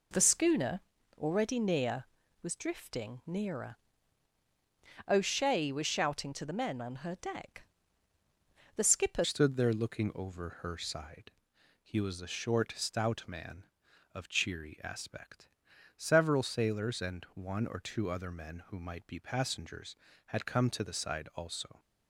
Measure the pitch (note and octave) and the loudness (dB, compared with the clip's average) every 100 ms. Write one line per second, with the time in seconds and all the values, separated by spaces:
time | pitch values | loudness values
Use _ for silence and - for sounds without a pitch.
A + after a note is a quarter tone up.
0 | _ - - - E4+ D4 A#2+ F3 _ _ | _ 4 6 6 4 4 2 -2 _ _
1 | _ - D3+ F#3 G#3+ B3 G#3 D#3+ B2 A#2+ | _ -4 0 2 2 2 2 4 2 -2
2 | - _ _ _ E3+ - D#4 F4 - - | -8 _ _ _ -8 -4 -6 -6 -6 -6
3 | G#2+ B2 - F3+ G#3 C3+ A2+ A#2 _ _ | -6 -10 -6 -4 -2 -4 -6 -12 _ _
4 | _ _ _ _ _ _ _ _ - - | _ _ _ _ _ _ _ _ -20 -16
5 | - G3 G3 - C#4 A3 D3 C3+ D#3 - | 2 4 4 2 2 4 2 0 -2 2
6 | D#3 D3 C#3 C#3 D3+ F#3+ B3+ C3 A#2+ C3+ | 0 0 -6 -6 -4 -2 -2 -4 -6 -6
7 | E3+ F#3 F#4+ D#4 - - - _ _ _ | -8 -6 -6 -8 -10 -18 -20 _ _ _
8 | _ _ _ _ _ _ - - G#3 - | _ _ _ _ _ _ -10 0 4 4
9 | C#4 - F3 - D3 B2+ A#2+ A2 A2+ - | 4 2 0 6 4 6 4 4 0 0
10 | G#2+ - F#2+ F2+ E2+ - F2 E2+ - E2 | -2 0 -6 -6 -8 -6 -8 -6 -6 -6
11 | D2+ - - _ _ _ _ _ _ A2 | -10 -16 -20 _ _ _ _ _ _ 0
12 | G2 F2 F2+ - - A#2 A2 - - - | 0 -4 -8 -6 2 2 2 -2 -4 0
13 | A2+ A2+ - F2 - F2 - _ _ - | 0 0 -6 -10 -10 -14 -18 _ _ -20
14 | _ F#2+ - - G#2 E2+ D2+ - - - | _ -12 -2 0 0 -4 -8 -10 -10 -10
15 | - - - - - _ _ - - _ | -12 -14 -16 -20 -20 _ _ -20 -20 _
16 | - D#3+ D#3+ C#3+ - - A2 G#2 A2 - | 6 6 8 4 2 2 2 2 -2 -2
17 | F#2 F2+ - - F#2 G2 A#2 - - - | -4 -6 -12 -10 -4 0 0 -2 -4 -2
18 | G2 F2+ F2+ E2+ D#2+ E2+ - F#2+ F2 F2 | 0 -2 -4 -8 -8 -10 -10 -8 -8 -10
19 | - F2 - B2+ C3 - E2 E2+ E2 - | -10 -12 -2 0 0 -2 -8 -12 -14 -18
20 | - - - A2 - B2 B2 - G#2 - | -20 -20 -4 -4 2 4 4 2 -4 -2
21 | - D#2+ D#2 - E2+ - - - _ _ | -4 -4 -6 -10 -8 -8 -10 -14 _ _